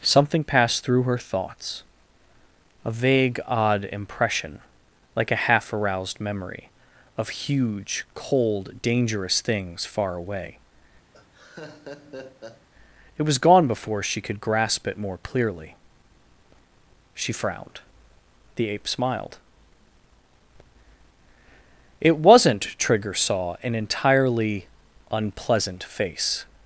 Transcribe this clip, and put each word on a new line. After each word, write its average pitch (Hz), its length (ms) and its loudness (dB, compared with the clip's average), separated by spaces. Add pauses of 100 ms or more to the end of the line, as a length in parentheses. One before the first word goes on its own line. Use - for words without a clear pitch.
Something 147 420 4
passed 123 400 2
through 127 200 4
her 123 160 0
thoughts, - 640 -8 (1000)
a 117 60 -4
vague 127 580 2
odd 107 440 2
impression, 101 680 -4 (580)
like 113 140 0
a - 160 0
half 113 260 4
aroused 95 480 -4
memory, 101 520 -8 (480)
of 117 100 -4
huge, 113 720 -4 (120)
cold, 110 560 0 (100)
dangerous 113 600 0
things 95 440 -4
far 95 300 -2
away. 90 400 -8 (2500)
It 151 60 -2
was 147 160 2
gone 175 260 8
before 107 380 -2
she - 180 -4
could 104 180 -8
grasp 110 480 0
it - 120 -6
more 95 240 -6
clearly. 95 540 -4 (1400)
She - 180 -6
frowned. - 460 -6 (760)
The 117 120 0
ape 104 200 -6
smiled. 123 500 -4 (2750)
It 156 160 6
wasn't, 156 500 8 (100)
Trigger 104 360 0
saw, 90 500 -2
an 117 120 -2
entirely 117 880 2 (440)
unpleasant 107 760 -2
face. - 560 -4 (220)